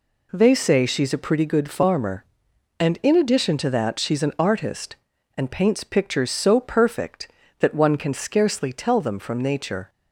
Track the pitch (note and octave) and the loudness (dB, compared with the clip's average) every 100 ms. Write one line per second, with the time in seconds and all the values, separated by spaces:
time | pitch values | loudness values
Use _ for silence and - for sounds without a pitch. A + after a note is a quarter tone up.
0 | _ _ _ F3+ A#3 C4 - C#3 B2+ - | _ _ _ 4 4 6 4 2 2 0
1 | C#3 C#3+ - D#3 D#3 D#3 D3 - F3+ E3+ | -2 -2 -2 -2 2 0 -2 0 0 2
2 | G#2 F#2+ _ _ _ _ _ _ E3 E3+ | -2 -6 _ _ _ _ _ _ -2 2
3 | C4+ E4+ C4 B3+ - D3 C#3 B2 A2 - | 4 4 4 2 2 0 0 0 -2 -4
4 | - D3 D3 - E3+ A3 B2 - - - | -2 0 -2 0 0 0 -4 -8 -14 -18
5 | _ _ _ - C3+ - G3 G3 - G3+ | _ _ _ -8 -6 0 0 0 -2 -2
6 | F#3+ - B2 - F#3+ A#3+ - - A#3 - | -2 -4 -2 0 2 2 2 2 2 0
7 | E2+ _ - _ _ _ D3 D3+ D3+ D3 | -10 _ -20 _ _ _ -2 2 2 2
8 | C#3 C3+ - - G#3 - C3+ - - A#3+ | -2 -6 -2 0 0 -2 -8 -6 -2 0
9 | C#3+ G2+ - A#2+ C3+ C#3 - F#2+ F#2 _ | -2 -6 -6 -4 -2 -4 -6 -8 -10 _
10 | _ | _